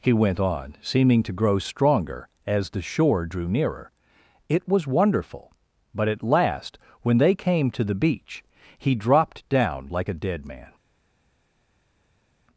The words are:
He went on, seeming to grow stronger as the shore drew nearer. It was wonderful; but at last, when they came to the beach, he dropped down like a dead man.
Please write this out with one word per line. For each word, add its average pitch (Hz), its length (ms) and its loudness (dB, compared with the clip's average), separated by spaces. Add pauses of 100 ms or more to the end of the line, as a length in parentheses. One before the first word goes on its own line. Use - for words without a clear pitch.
He 127 120 2
went 104 260 2
on, 76 420 -2
seeming 127 420 4
to 104 100 -6
grow 101 260 2
stronger 95 680 -2 (200)
as 104 240 -2
the 98 100 -4
shore 101 460 0
drew 87 200 -4
nearer. 110 440 -4 (580)
It 170 180 -2
was 175 200 0
wonderful; 139 640 0 (420)
but 107 140 -2
at 107 160 -4
last, 120 560 0 (240)
when 120 160 4
they 170 160 4
came 165 340 0
to 120 140 -4
the 101 120 -2
beach, 131 480 -4 (360)
he 135 160 0
dropped 127 520 2
down 78 420 0
like 90 200 -4
a 101 60 -4
dead 80 320 -6
man. 65 240 -16 (1900)